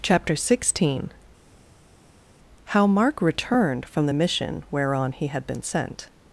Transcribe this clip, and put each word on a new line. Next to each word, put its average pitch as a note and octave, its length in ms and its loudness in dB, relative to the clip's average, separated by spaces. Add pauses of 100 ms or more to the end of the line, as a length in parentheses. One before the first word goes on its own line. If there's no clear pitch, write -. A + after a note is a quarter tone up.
CHAPTER E3+ 320 2
sixteen. - 760 0 (1500)
How G3+ 240 4
Mark G#3 340 2
returned D#3+ 640 0
from D3+ 200 0
the C#3+ 80 0
Mission D3+ 580 -2
whereon C3+ 420 0
he D3 140 -6
had C3+ 200 -6
BEEN B2 160 -8
SENT. - 460 -6 (240)